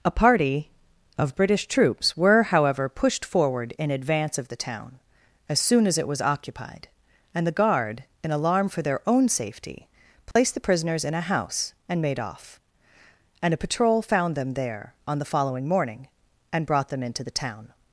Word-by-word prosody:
A 175 - +2
party 150 - +4 0.5
of 150 -3 -1
British 195 +1 +2
troops 245 -10 +3
were, 205 +6 +7
however, 140 - +2
pushed 260 - 0
forward 130 -10 -1
in 155 -2 -3
advance 150 +2 -1
of 130 - -8
the 120 - -11
town, 125 +1 -8 0.5
as 150 -2 +2
soon 235 - +5
as 175 -5 +2
it - - -3
was 145 -3 -3
occupied; 145 0 -5 0.5
and 170 0 -1
the 170 - +1
guard, 135 - +1 0.2
in 160 - -4
alarm 170 +6 +2
for 185 -3 -5
their 140 -4 -2
own 250 +4 +4
safety, - - -4 0.4
placed 235 +2 +2
the - - -8
prisoners 165 -4 +1
in 145 - -3
a 165 - -2
house 195 +3 -2
and 175 -1 -2
made 140 -4 -2
off; 120 - -10 0.8
and 175 -1 +2
a 160 - -3
patrol 225 +2 +2
found 195 -6 +1
them 130 -3 -5
there, 120 -3 -7
on 145 0 -3
the 145 - -7
following 135 -3 -1
morning, 135 - -2 0.4
and 165 -1 -1
brought 140 -2 0
them 140 -3 -5
into 120 -1 -6
the - - -10
town. 115 -5 -6
155 Hz, 180 wpm, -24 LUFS, 135-190 Hz, 0.8 s, were